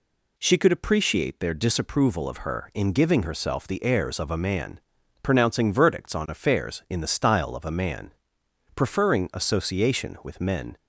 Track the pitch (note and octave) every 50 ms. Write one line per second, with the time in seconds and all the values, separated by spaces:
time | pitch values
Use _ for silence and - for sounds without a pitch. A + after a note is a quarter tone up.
0 | _ _ _ _ _ _ _ _ - - F#3 E3+ - F#3 F3 - - - G#3+ G#3+
1 | - - - F#2+ C#2+ C2 - _ F#2 E2+ E2 D#2 A2 A#2 - - G#2+ - - D3
2 | C#3 B2+ F2 E2+ C#2+ C2+ B1 - - D2+ B1 A1+ - - _ A2 G2+ G2 F2+ C3
3 | D#3+ D#3+ F3 B2+ F#2 E2+ D2+ - - C#2+ C2 C#2+ - - F#2+ - - B2 B2+ G#2
4 | D2 B1+ - - E2 C#2+ D#2+ E2 F2 G2 G2 E2+ B1+ G1+ - - _ _ _ _
5 | _ _ _ _ - - C3+ B2+ A#2+ A#2 - - A#2 G#2+ F#2 B2+ D#3 E3 - -
6 | - - - E2 D#2 - D#2 - - D3+ B2+ E2+ A#1+ A#1 - - _ _ F#2 E2+
7 | D#2 - - - - A#2 A2 F2+ C#2+ B1+ B1 B1 - D#2+ D#2+ F2+ F#2+ F2 C2 G1+
8 | G1+ - _ _ _ _ _ _ _ _ _ _ _ _ _ - C#3+ - - G3+
9 | G3+ G3+ D3+ G2 F#2 - - F#2 - - A2+ G2 - - F#2+ F#2 G#2+ C3 C3 -
10 | - - F2+ - - C#2 - - F2+ F#2+ F#2+ D#2 A#1+ A#1 - _ _